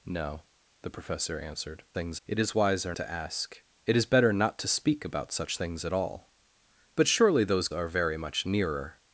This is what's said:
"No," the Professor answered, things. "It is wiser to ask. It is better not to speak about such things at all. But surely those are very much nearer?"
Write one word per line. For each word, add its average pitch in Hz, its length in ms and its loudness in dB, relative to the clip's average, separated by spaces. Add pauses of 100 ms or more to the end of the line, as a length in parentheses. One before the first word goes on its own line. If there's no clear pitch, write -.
"No," 76 380 -6 (380)
the 90 80 -8
Professor 82 480 -6
answered, 78 540 -10
things. 85 340 -6
"It 104 120 -2
is 110 160 0
wiser 98 420 2
to 80 140 -6
ask. - 520 -8 (240)
It 113 100 4
is 117 80 4
better 123 300 6
not 101 240 0
to - 100 -6
speak - 340 0
about - 300 -6
such - 240 -4
things 85 300 -4
at 85 80 -2
all. - 360 -4 (640)
But 156 140 4
surely 180 360 6
those 95 260 2
are 85 200 -4
very 85 260 2
much 78 300 -4
nearer?" 80 560 -2 (120)